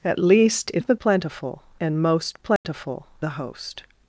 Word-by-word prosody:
"At 170 -3 -1
least 210 +6 +5
it 170 - -1
of 195 - -2
the 255 - +4
plentiful 180 - -2 0.2
and 160 -2 -1
most 165 0 0
plentiful," 160 - -4 0.2
the 155 -1 -5
host. 130 -4 -10
170 Hz, 160 wpm, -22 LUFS, 155-200 Hz, 0.2 s, least